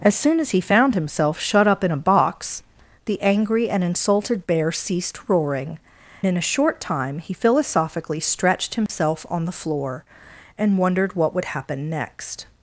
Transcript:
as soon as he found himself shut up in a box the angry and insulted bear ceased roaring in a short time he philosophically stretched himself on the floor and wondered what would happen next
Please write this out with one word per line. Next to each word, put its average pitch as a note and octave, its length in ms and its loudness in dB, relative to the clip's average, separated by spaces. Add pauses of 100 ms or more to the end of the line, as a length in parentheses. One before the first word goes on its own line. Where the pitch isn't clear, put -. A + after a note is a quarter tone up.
as G3+ 120 6
soon D#4+ 240 2
as D4+ 100 -2
he F#3 120 2
found A#3 340 4
himself D#3 440 -2
shut G#3 280 2
up G3+ 160 2
in F3 80 2
a D3+ 60 0
box E3+ 640 0 (420)
the G#3 160 -4
angry G#3+ 480 2
and F#3+ 140 0
insulted G3+ 640 0
bear D#3+ 240 2
ceased - 560 -4
roaring D3+ 500 0 (460)
in F#3 140 2
a D#3+ 100 -2
short D#4 320 0
time C#3 380 -4
he F3 160 -8
philosophically E3+ 880 0
stretched - 560 0
himself D#3+ 560 -2
on E3+ 140 -2
the F3+ 80 -4
floor C#3 500 -4 (540)
and G#3 220 2
wondered F#3 360 2
what E3 180 2
would F3+ 120 -2
happen C#3+ 440 -6
next - 600 -8 (140)